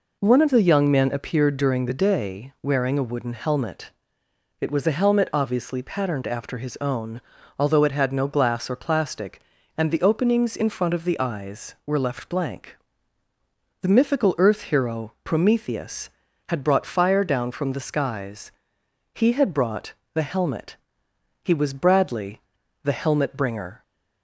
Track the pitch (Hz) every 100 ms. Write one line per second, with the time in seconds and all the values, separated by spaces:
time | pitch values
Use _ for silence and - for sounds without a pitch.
0 | _ _ 202 262 302 254 180 147 143 139
1 | 135 139 - 156 147 139 139 127 123 135
2 | 196 175 101 95 127 _ 139 135 127 143
3 | 120 120 120 117 160 147 113 - - _
4 | _ _ _ _ _ _ 139 143 160 147
5 | 202 208 - 151 131 123 - 127 127 -
6 | 196 143 113 120 - 117 127 - 143 127
7 | 110 113 _ - - - 143 151 147 135
8 | 135 135 139 143 123 120 - 127 - 160
9 | 151 - 98 - _ _ _ - 160 160
10 | 190 220 240 240 240 - 220 - 175 165
11 | 170 170 127 104 98 104 - - - 147
12 | 127 120 - 180 156 90 - - _ _
13 | _ _ _ _ _ _ _ _ 180 208
14 | 294 277 196 165 190 208 - 143 123 113
15 | 113 _ - 160 185 226 - 107 85 -
16 | - _ _ _ - 156 143 139 - -
17 | 180 196 185 131 123 - 135 143 - 156
18 | 135 107 98 104 - _ _ _ _ _
19 | _ - 226 240 247 143 117 107 - -
20 | _ 160 147 190 175 110 - - _ _
21 | _ _ _ _ - 156 143 135 180 190
22 | 190 117 101 101 _ _ _ _ 143 135
23 | 160 151 139 131 135 110 90 107 _ _
24 | _ _